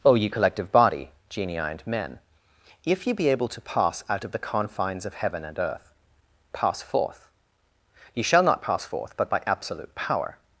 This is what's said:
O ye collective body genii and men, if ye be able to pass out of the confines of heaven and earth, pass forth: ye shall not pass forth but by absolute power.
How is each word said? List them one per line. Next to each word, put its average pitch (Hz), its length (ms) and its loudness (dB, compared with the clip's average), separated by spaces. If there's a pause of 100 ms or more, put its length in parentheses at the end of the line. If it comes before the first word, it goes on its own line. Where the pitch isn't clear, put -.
O 135 120 8
ye 104 140 2
collective 98 420 0
body 85 400 4 (180)
genii 92 280 -6
and 78 280 -6
men, 98 340 -6 (640)
if 185 220 -2
ye 247 80 0
be 170 160 0
able 127 180 2
to - 140 -10
pass - 480 0
out 101 160 -2
of 98 60 -8
the 98 80 -6
confines 95 680 -4
of 98 80 -8
heaven 85 320 -4
and 78 140 -10
earth, - 340 -6 (600)
pass - 280 0
forth: - 460 -4 (880)
ye 120 80 -2
shall 175 200 6
not 160 200 2
pass 98 200 -2
forth - 320 -8
but 107 140 0
by 98 160 0
absolute - 480 -4
power. - 440 -4 (240)